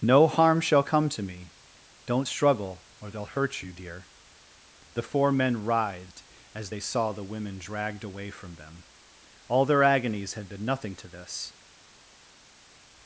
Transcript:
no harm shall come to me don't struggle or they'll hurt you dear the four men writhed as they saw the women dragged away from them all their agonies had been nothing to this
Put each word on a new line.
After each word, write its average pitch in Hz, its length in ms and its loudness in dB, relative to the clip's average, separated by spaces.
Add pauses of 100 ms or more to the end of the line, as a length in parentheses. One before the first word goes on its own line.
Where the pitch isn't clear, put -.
no 135 260 8
harm 160 340 4
shall 147 200 4
come 151 280 2
to 117 120 -6
me 90 320 -10 (540)
don't 127 200 0
struggle 104 600 0 (160)
or 104 100 -12
they'll 104 140 -8
hurt 135 360 -4
you 92 120 -12
dear 90 340 -14 (880)
the 120 100 -2
four 139 280 2
men 127 340 0
writhed 101 580 -2 (320)
as 104 160 -8
they 104 120 -8
saw 110 320 -2
the 98 120 -8
women 101 340 -8
dragged 104 460 -6
away 98 260 -10
from 87 260 -14
them 80 280 -18 (640)
all 131 160 4
their 143 180 4
agonies 117 520 2
had 101 140 -10
been 101 160 -8
nothing 117 320 -4
to 90 120 -18
this - 460 -14 (1500)